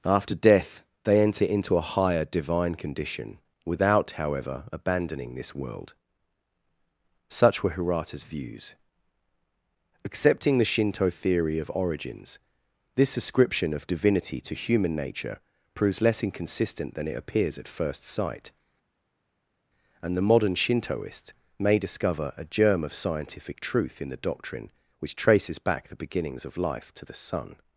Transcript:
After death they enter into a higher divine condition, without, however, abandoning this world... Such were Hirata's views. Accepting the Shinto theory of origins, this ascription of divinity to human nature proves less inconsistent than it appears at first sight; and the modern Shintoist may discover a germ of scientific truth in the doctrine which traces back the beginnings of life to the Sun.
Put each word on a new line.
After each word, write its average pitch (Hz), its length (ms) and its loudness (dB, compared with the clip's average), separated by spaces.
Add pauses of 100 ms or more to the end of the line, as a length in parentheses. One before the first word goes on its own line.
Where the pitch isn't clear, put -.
After 98 280 2
death 101 480 6 (220)
they 104 180 6
enter 104 240 2
into 98 320 0
a 82 100 0
higher 90 380 2
divine 85 500 -2
condition, 67 640 -8 (280)
without, 95 460 2
however, 69 600 -6
abandoning 78 640 -4
this 64 200 -8
world... 55 380 -10 (1400)
Such - 300 4
were 98 60 2
Hirata's 85 560 -4
views. 62 500 -10 (1300)
Accepting - 540 4
the 117 80 4
Shinto 104 440 0
theory 85 500 0
of 76 140 -8
origins, 73 680 -6 (560)
this 135 200 4
ascription 113 580 2
of 73 140 -8
divinity 92 540 0
to - 140 -8
human 95 420 0
nature 67 420 -6 (340)
proves 101 280 0
less 113 240 4
inconsistent - 680 -2
than 76 140 -4
it 69 80 -6
appears 76 420 -2
at 64 120 -12
first 73 340 -4
sight; - 480 -4 (1500)
and 90 160 -2
the 98 120 0
modern 110 260 6
Shintoist 73 760 -2 (260)
may 104 200 4
discover 82 580 -2
a 82 80 -10
germ 98 400 2
of 73 80 -6
scientific - 680 -4
truth - 420 -2
in 69 80 -6
the 65 140 -10
doctrine - 480 -8 (300)
which - 160 -6
traces 101 420 4
back 78 300 -2
the - 80 -16
beginnings 78 480 -6
of 69 120 -10
life 78 360 -6
to - 120 -12
the - 140 -8
Sun. - 380 -4 (200)